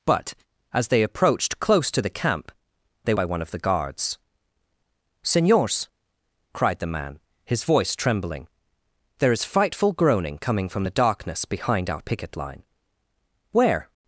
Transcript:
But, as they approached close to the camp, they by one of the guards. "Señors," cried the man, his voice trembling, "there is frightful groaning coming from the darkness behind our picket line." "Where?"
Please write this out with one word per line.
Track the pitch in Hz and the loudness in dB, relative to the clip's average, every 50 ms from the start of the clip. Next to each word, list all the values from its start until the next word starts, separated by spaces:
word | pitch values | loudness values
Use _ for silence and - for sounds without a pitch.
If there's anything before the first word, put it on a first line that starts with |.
| _ | _
But, | - 123 80 - - - _ _ _ _ _ _ _ - | 2 0 0 0 -10 -16 _ _ _ _ _ _ _ -2
as | - 120 | -2 0
they | - 131 113 107 | 2 2 2 2
approached | 104 _ - 185 165 120 - - - - _ | 2 _ 2 2 2 4 2 -2 -4 -4 _
close | - - 214 180 135 - | 2 4 4 4 4 0
to | - 135 | -2 -2
the | 98 92 | -4 -4
camp, | _ - - 156 98 76 - - _ _ _ _ _ _ _ _ _ _ _ | _ -2 -2 -2 -2 -2 -6 -14 _ _ _ _ _ _ _ _ _ _ _
they | 117 110 | 0 0
by | 101 92 | 0 0
one | 85 87 85 | -2 -2 -4
of | 82 - | -4 -6
the | - 87 | -8 -4
guards. | - 95 92 82 73 69 67 - - - - _ _ _ _ _ _ _ _ _ _ _ _ _ _ _ _ _ _ _ _ _ | 0 0 0 0 -2 -6 -8 -8 -8 -8 -8 _ _ _ _ _ _ _ _ _ _ _ _ _ _ _ _ _ _ _ _ _
"Señors," | _ - - 175 165 185 226 202 127 - - - - _ _ _ _ _ _ _ _ _ _ _ _ _ | _ 0 2 2 4 6 4 4 4 0 -2 -6 -6 _ _ _ _ _ _ _ _ _ _ _ _ _
cried | _ - 123 107 90 - | _ 0 0 0 0 -2
the | 92 | -4
man, | 85 82 78 71 71 73 - _ _ _ _ _ | -4 -4 -4 -6 -8 -12 -16 _ _ _ _ _
his | - 120 117 - | -4 -4 -4 2
voice | - 160 127 92 - - | 2 2 2 2 0 -4
trembling, | - - 131 110 101 87 85 78 67 - _ _ _ _ _ _ _ _ _ _ _ _ _ _ _ | -2 -2 0 0 0 -2 -4 -8 -8 -12 _ _ _ _ _ _ _ _ _ _ _ _ _ _ _
"there | 131 127 | 2 2
is | 117 110 - | 2 2 -2
frightful | - - 196 202 175 - - 208 208 | -2 0 0 0 0 0 0 0 0
groaning | 180 - 170 151 120 98 87 73 73 73 | 2 2 4 4 4 2 0 -4 -6 -6
coming | - 127 113 101 95 90 | -4 -2 -2 0 -2 -2
from | - 101 | -4 -4
the | 98 95 | -4 -2
darkness | - - 123 113 104 _ - 92 92 - - | 0 2 2 2 0 _ -8 -8 -8 -8 -6
behind | _ 101 92 - - 117 95 90 87 | _ -6 -4 -2 0 0 0 0 -2
our | 80 78 | -6 -6
picket | - - 120 - - - - | -4 -6 -6 -6 -6 -10 -8
line." | 80 71 69 69 - - _ _ _ _ _ _ _ _ _ _ _ _ _ _ _ _ _ | -10 -8 -8 -10 -14 -20 _ _ _ _ _ _ _ _ _ _ _ _ _ _ _ _ _
"Where?" | - 226 247 190 101 78 - _ _ _ _ | 2 2 4 4 2 0 -4 _ _ _ _